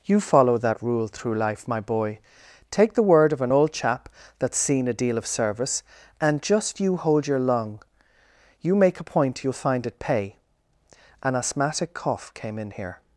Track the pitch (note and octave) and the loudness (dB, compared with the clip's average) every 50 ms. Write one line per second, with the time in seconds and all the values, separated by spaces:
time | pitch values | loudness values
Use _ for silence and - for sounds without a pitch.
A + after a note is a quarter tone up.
0 | _ - G3 G#3 G3 - - C#3+ B2+ B2 A#2+ A2+ A#2 A2+ A2 - - A#2+ A#2+ A#2 | _ 2 0 0 2 4 6 6 6 6 4 2 2 0 -2 -2 -2 -2 -2 -2
1 | A2+ G#2+ - - - A#2+ A2 G#2+ A2 G#2+ G#2+ - - - A#2 A2 G2+ - A2+ A2 | -2 -4 -8 -8 -4 -4 -2 0 -2 -2 -4 -6 -6 -6 -6 -6 -4 -4 -2 -2
2 | A2 G#2+ G#2 - _ _ _ - - - - - _ _ - - G#3+ A3 - - | -2 -4 -6 -10 _ _ _ -20 -20 -20 -20 -20 _ _ 2 2 2 4 4 2
3 | A3 G3 E3+ D#3 D#3 D#3 D3+ C3 C3 B2 C3+ C#3+ D3+ D#3+ - - - A#2 B2 C3 | 6 6 8 8 8 6 2 0 0 2 4 4 4 2 0 -2 -2 -2 -2 -4
4 | _ - _ - - - _ _ C3 B2+ - - - - C#3+ C3 B2+ B2 A#2 - | _ -20 _ -20 -20 -20 _ _ -4 -4 -2 -4 0 0 0 0 0 -2 -2 -2
5 | B2 A#2+ A#2 A2+ G#2+ - - - A#2 G#2+ G#2 A2+ B2+ C#3 - - _ _ - - | -2 -2 -2 -2 -4 -6 -4 -2 -2 -2 0 -2 -4 -4 -4 -8 _ _ -20 -20
6 | - - _ _ D#3+ D3+ D3 C#3+ - - G3+ G#3+ G#3 - - - G3 F#3+ F#3 E3 | -20 -20 _ _ 0 0 0 0 0 0 0 0 0 -4 -6 -2 -2 -2 -2 0
7 | C#3+ D#3+ D3+ D3+ C#3 C#3+ C#3 C3 B2+ B2+ B2 A#2 A2 G#2+ G#2 G#2+ - _ _ _ | 0 2 2 2 2 0 0 0 2 2 0 0 -2 -6 -10 -14 -20 _ _ _
8 | _ _ _ _ _ _ _ _ _ _ _ _ - E3 F#3+ G3+ F#3+ F#3 F3+ - | _ _ _ _ _ _ _ _ _ _ _ _ -2 0 2 4 4 2 2 -2
9 | E3 - - E3+ C#3+ C3 B2+ - - C3 B2 - - C#3+ C3 B2+ A#2+ A#2+ - _ | -14 -2 0 0 0 0 -2 -4 -4 -4 -6 -2 -2 -2 -2 0 -4 -6 -10 _
10 | - - C#3 A2 G2 G2 - _ _ _ _ _ _ _ _ _ _ _ - _ | -4 -2 -2 -2 -2 -6 -12 _ _ _ _ _ _ _ _ _ _ _ -20 _
11 | _ _ _ _ - C3 B2+ B2 A#2+ - - D3 C#3 D3+ D3+ - F3 - _ - | _ _ _ _ -4 -2 -2 -2 -4 -4 -2 -2 -2 -2 -2 -4 -6 -6 _ -6
12 | - C#3+ A#2+ - - - _ - - A2 G#2+ A2 G#2+ G2+ F#2+ - G2 F2+ F#2 - | -4 -4 -4 -4 -8 -18 _ -12 -10 -10 -8 -8 -10 -10 -10 -10 -10 -10 -12 -16
13 | _ _ _ | _ _ _